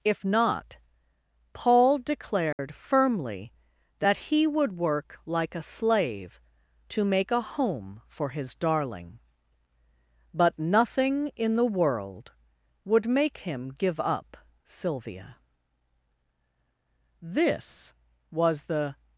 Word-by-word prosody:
If 210 -2 0
not, 220 - +1 0.8
Paul 245 +4 +6
declared 165 - -3
firmly 155 - 0 0.5
that 200 +8 +1
he 305 +1 +5
would 295 - 0
work 155 -3 -2
like 165 0 -2
a 170 - -6
slave 150 - -1 0.5
to 210 - 0
make 195 +1 +1
a 240 0 +3
home 135 - -4
for 145 -3 -5
his 135 -2 -6
darling. 135 - -2 1.1
But 170 -1 +4
nothing 260 - +2
in 225 -1 0
the 235 +1 +4
world 135 - -1 0.5
would 225 +2 +3
make 280 +4 +1
him 130 -6 -7
give 185 -2 -1
up - - -3 0.3
Sylvia. - - -7 1.8
This - - -1 0.4
was 165 -2 +1
the 150 -4 -3
180 Hz, 105 wpm, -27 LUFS, 145-235 Hz, 1.8 s, Paul